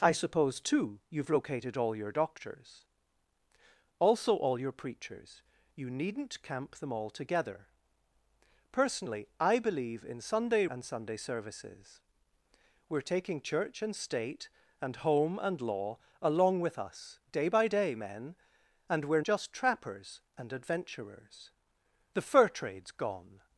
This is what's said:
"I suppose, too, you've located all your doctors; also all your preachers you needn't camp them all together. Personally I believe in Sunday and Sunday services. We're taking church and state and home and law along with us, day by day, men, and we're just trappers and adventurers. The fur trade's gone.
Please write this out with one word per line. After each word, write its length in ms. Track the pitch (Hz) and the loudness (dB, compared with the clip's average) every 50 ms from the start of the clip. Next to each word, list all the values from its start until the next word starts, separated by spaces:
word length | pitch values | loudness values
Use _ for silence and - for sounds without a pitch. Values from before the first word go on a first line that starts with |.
"I 100 | - 170 | 6 6
suppose, 480 | 156 - - 165 - 170 147 135 127 - | 4 4 -2 0 2 4 4 4 2 -2
too, 400 | _ - 285 294 196 110 101 101 _ _ | _ 2 2 2 2 0 -6 -12 _ _
you've 200 | 165 151 135 - | -6 -6 0 2
located 480 | 196 139 - - 143 120 110 123 113 | 2 2 2 0 -6 -4 -4 -4 -2
all 180 | 127 120 113 110 | 0 0 0 0
your 160 | 110 104 104 | -2 -6 -4
doctors; 760 | - 151 160 156 _ - - 107 - 139 123 - - - _ _ _ _ _ _ _ _ _ _ _ _ _ _ _ _ - - - _ _ _ _ _ | 0 0 -2 -2 _ -14 -12 -12 -14 -14 -16 -20 -20 -20 _ _ _ _ _ _ _ _ _ _ _ _ _ _ _ _ -20 -20 -20 _ _ _ _ _
also 360 | 175 202 240 220 - 247 208 | 6 6 6 6 4 2 2
all 220 | - - 135 127 | 4 4 2 2
your 140 | 120 131 135 | 0 -2 -6
preachers 720 | - - - 131 117 _ - - 101 - - - - - _ _ _ _ _ _ _ | -6 -6 -10 -10 -10 _ -12 -12 -12 -14 -16 -20 -20 -20 _ _ _ _ _ _ _
you 160 | - 135 123 | -10 -8 -6
needn't 500 | 123 131 156 196 208 277 285 247 - - | -4 -2 -2 -2 -2 -6 -8 -8 -10 -12
camp 360 | - - 147 127 139 - - | -8 -6 -6 -6 -6 -8 -10
them 140 | - 156 139 | -10 -6 -4
all 200 | 120 110 107 107 | -4 -4 -4 -6
together. 560 | - - 139 - 175 170 147 113 95 98 98 _ _ _ _ _ _ _ _ _ _ _ _ _ _ _ _ _ _ _ _ _ | -8 -10 -4 0 0 0 0 -2 -8 -12 -16 _ _ _ _ _ _ _ _ _ _ _ _ _ _ _ _ _ _ _ _ _
Personally 560 | - 254 277 254 - - 190 127 110 104 104 _ _ _ | 2 2 2 2 2 -4 -6 -4 -6 -6 -8 _ _ _
I 200 | 160 180 226 254 | 4 4 4 4
believe 440 | 226 226 185 143 123 117 117 110 - | 2 0 0 0 -2 -4 -6 -8 -8
in 160 | - 123 120 | -10 -10 -10
Sunday 460 | - - 214 220 233 240 233 214 196 160 | -4 -2 0 0 2 2 2 2 2 2
and 160 | 127 123 120 | -2 -6 -8
Sunday 320 | - 135 113 113 104 110 | -8 -8 -8 -6 -6 -8
services. 840 | 104 - - 127 117 104 107 101 - - 101 95 98 98 - - - _ _ _ _ _ _ _ _ _ _ _ _ _ _ _ _ _ | -6 -4 -4 -4 -4 -6 -8 -12 -12 -14 -16 -16 -18 -20 -20 -20 -20 _ _ _ _ _ _ _ _ _ _ _ _ _ _ _ _ _
We're 140 | _ 160 147 | _ -2 -2
taking 400 | - - 180 185 180 - 170 143 | 0 0 -2 -2 0 -2 -6 -4
church 400 | - - 156 156 196 - - - | -4 -2 0 0 0 -2 -6 -6
and 140 | 220 214 202 | -6 -6 -6
state 520 | - - - - 123 113 127 147 - - - _ _ _ _ _ _ | -6 -6 -2 -2 -2 -2 -2 -6 -10 -14 -18 _ _ _ _ _ _
and 180 | - 131 123 | -6 -6 -6
home 420 | - - 160 151 143 151 160 185 208 | -2 2 4 4 6 4 2 0 -2
and 180 | - 196 185 143 | -2 -2 -2 -2
law 380 | 123 113 104 98 98 104 113 - _ _ _ _ | -2 -2 -2 -2 -4 -6 -8 -10 _ _ _ _
along 380 | - 156 151 170 185 185 190 180 | 0 2 4 6 6 4 4 2
with 180 | 170 165 - | 0 -2 -2
us, 420 | - 98 95 - - - - - _ _ _ | -4 -8 -8 -10 -16 -18 -18 -20 _ _ _
day 180 | - 151 147 180 | -2 0 0 2
by 180 | - 220 220 | 4 4 4
day, 280 | 220 208 208 202 170 123 | 4 2 2 2 0 -2
men, 400 | 110 107 98 101 107 120 151 175 _ _ _ _ _ _ _ _ _ _ | -4 -8 -8 -8 -10 -10 -12 -14 _ _ _ _ _ _ _ _ _ _
and 180 | - 175 160 147 | -2 -2 0 2
we're 160 | 143 160 156 147 | 2 2 2 4
just 300 | - 214 202 - - - | 4 0 0 0 -10 -8
trappers 680 | - - 254 233 - - 123 98 98 98 - - - _ _ _ - | 0 0 0 0 0 -6 -10 -10 -10 -14 -18 -20 -20 _ _ _ -12
and 120 | 123 113 | -8 -8
adventurers. 1000 | 135 127 - - 165 175 180 - - - 113 104 104 - 110 - - - - - _ _ _ _ _ _ _ _ _ _ _ _ _ | -8 -8 -2 -2 -2 -2 -2 -6 -10 -12 -12 -12 -14 -18 -20 -20 -20 -20 -20 -20 _ _ _ _ _ _ _ _ _ _ _ _ _
The 80 | - - | -4 -4
fur 260 | - - 277 233 180 | 6 8 8 8 8
trade's 420 | - - 143 110 95 95 92 - | 2 -6 -8 -8 -8 -10 -14 -16
gone. 500 | - - 127 110 98 92 87 92 98 95 _ _ _ | -8 -6 -6 -6 -6 -8 -14 -18 -20 -20 _ _ _